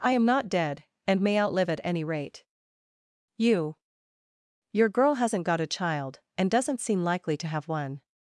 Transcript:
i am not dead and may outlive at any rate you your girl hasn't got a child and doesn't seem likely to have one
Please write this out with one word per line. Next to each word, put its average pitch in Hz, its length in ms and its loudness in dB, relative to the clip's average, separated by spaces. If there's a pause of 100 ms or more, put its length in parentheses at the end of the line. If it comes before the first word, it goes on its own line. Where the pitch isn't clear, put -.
i 254 120 2
am 240 140 4
not 240 240 2
dead 160 360 -2 (220)
and 196 140 2
may 208 180 2
outlive 185 300 0
at 160 160 -2
any 175 200 -2
rate 151 400 -8 (920)
you 185 380 2 (960)
your 220 160 4
girl 269 260 4
hasn't 220 300 0
got 165 160 0
a 156 60 -2
child 147 520 -4 (180)
and 185 140 2
doesn't 254 300 0
seem 185 240 0
likely 170 320 -2
to 170 100 -8
have 156 220 -4
one 143 320 -4 (220)